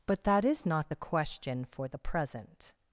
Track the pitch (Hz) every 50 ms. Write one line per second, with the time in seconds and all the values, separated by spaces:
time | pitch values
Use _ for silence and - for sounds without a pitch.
0 | _ - 196 - - 208 202 202 202 262 302 - - 175 160 156 151 - 151 -
1 | - - - 160 151 - - - - 139 127 127 127 - - - 135 135 - 123
2 | - - - 170 147 131 - 117 101 - - _ - - _ _ _ _